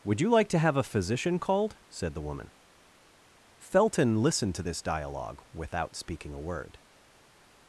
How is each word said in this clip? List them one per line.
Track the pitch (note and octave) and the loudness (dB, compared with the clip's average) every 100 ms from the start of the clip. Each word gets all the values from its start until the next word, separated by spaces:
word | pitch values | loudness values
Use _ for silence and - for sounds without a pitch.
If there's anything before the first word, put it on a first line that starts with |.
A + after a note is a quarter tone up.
"Would | G2+ G#2 | 0 0
you | G3 | 4
like | A#3 G#3 | 4 4
to | E3+ | 4
have | D#3+ C#3+ | 4 2
a | |
physician | - G#2+ F2+ A#2 F3+ F3 | 0 0 0 0 0 -2
called?" | - G3 G#3+ - - | 0 0 0 -6 -18
said | - F3+ | -6 -6
the | D#3+ | -4
woman. | - C#2+ - - - - - - - - _ - - - | -6 -8 -10 -20 -20 -20 -20 -20 -20 -20 _ -20 -20 -20
Felton | - - A3 - B2+ | 2 4 4 4 2
listened | A2 C3+ - G#2 | 4 2 2 -2
to | F2 | -2
this | E2+ E2 | -4 -4
dialogue | F#2 D#2 C#2+ C#2 A#1 B1+ - | -4 -4 -4 -8 -8 -12 -14
without | E2+ D#2 E2+ D#2+ | -10 -6 -6 -6
speaking | - - E2+ D2 | -8 -10 -10 -10
a | C#2+ | -10
word. | D#2 E2 G1+ - - - _ - - - - - | -6 -6 -8 -18 -20 -20 _ -20 -20 -20 -20 -20